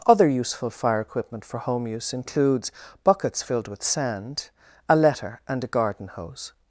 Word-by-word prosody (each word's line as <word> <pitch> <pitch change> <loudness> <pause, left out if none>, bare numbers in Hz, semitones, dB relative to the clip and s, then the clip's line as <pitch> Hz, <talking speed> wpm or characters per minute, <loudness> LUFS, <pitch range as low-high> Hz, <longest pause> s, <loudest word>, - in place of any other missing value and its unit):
Other 225 -6 +9
useful 125 -3 -1
fire 115 -1 +1
equipment 110 0 -7
for 120 - -8
home 120 -1 -3
use 115 +1 -5
includes 130 0 0 0.3
buckets 195 +1 +3
filled 120 -5 -3
with 100 0 -12
sand, 125 -1 -2 0.4
a 160 - +9
letter, 155 -3 +3
and 130 -1 -3
a - - -4
garden 105 -5 -1
hose. 85 -2 -12
125 Hz, 160 wpm, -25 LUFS, 110-140 Hz, 0.4 s, Other